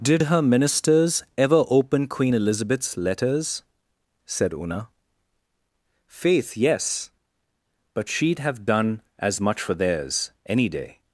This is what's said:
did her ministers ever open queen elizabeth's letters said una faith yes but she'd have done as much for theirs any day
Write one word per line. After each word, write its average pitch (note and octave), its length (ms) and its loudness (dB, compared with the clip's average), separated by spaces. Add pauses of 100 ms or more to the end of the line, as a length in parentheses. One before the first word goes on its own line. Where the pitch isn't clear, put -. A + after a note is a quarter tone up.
did D3+ 220 2
her D#3+ 200 2
ministers D3 800 2 (120)
ever C#3 320 4
open C3+ 400 2
queen B2+ 260 0
elizabeth's A2 680 -2
letters B2 640 -2 (640)
said F#2 260 -2
una E2+ 360 -8 (1160)
faith - 500 -2
yes B2 540 -2 (880)
but G#2+ 120 -4
she'd D#3+ 300 -2
have C3 300 -6
done A2 380 0 (180)
as G2+ 180 0
much G2+ 220 0
for - 120 -4
theirs E2 600 -2 (140)
any A#2 220 0
day C#2+ 300 -8 (140)